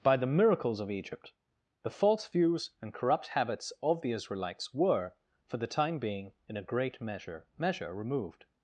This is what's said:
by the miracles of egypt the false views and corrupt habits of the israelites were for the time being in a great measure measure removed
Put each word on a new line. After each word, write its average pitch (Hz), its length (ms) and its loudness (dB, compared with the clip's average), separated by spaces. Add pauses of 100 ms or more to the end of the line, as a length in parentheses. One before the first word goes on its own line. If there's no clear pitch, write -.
by 135 140 6
the 127 80 0
miracles 143 540 4
of 101 100 -4
egypt - 420 -6 (520)
the 110 80 -4
false 214 360 2
views 170 440 2 (100)
and 110 120 -10
corrupt - 360 0
habits 123 420 -2 (120)
of 165 180 2
the 120 120 -2
israelites 95 600 -6
were 127 400 2 (320)
for - 120 -6
the 113 100 -2
time 151 320 0
being 98 320 -4 (160)
in 107 80 -10
a 101 80 -6
great 127 380 -2
measure 95 460 -10 (100)
measure 151 360 -4
removed 107 520 -4 (180)